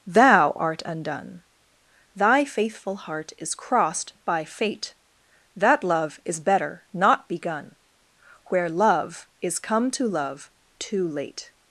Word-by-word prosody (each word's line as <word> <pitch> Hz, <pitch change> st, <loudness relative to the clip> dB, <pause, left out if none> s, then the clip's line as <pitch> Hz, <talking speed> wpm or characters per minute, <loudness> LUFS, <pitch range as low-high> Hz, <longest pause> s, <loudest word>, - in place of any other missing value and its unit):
Thou 215 Hz, -, +8 dB
art 160 Hz, 0 st, -3 dB
undone, 160 Hz, +2 st, -8 dB, 0.7 s
Thy 235 Hz, +8 st, +5 dB
faithful 215 Hz, -7 st, -4 dB
heart 155 Hz, -5 st, -9 dB
is -, -, -4 dB
crossed -, -, 0 dB
by 165 Hz, -2 st, -1 dB
fate; 205 Hz, +7 st, -5 dB, 0.6 s
That 290 Hz, -5 st, +4 dB
love 160 Hz, -4 st, -1 dB
is 165 Hz, -, -4 dB
better 195 Hz, +4 st, 0 dB
not -, -, +3 dB
begun, -, -, -7 dB, 0.7 s
Where 180 Hz, -3 st, 0 dB
love 200 Hz, +7 st, +1 dB
is 175 Hz, -2 st, -2 dB
come 225 Hz, +4 st, 0 dB
to 260 Hz, -2 st, -1 dB
love 145 Hz, -7 st, -5 dB, 0.3 s
too 190 Hz, -5 st, -3 dB
late. 145 Hz, -3 st, -9 dB
180 Hz, 125 wpm, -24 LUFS, 160-220 Hz, 0.7 s, Thou